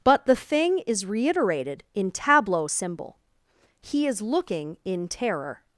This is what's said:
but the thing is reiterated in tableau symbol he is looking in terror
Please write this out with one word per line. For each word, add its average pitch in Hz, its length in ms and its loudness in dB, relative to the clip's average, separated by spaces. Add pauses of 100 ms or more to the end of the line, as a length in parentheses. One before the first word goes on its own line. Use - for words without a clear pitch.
but 269 220 6
the 254 100 6
thing 339 520 0
is 202 180 -2
reiterated 196 760 -2 (100)
in 196 180 -2
tableau 196 560 2
symbol 165 520 -6 (640)
he 285 260 0
is 220 140 -2
looking 208 640 -2
in 175 240 -4
terror 147 520 -4 (160)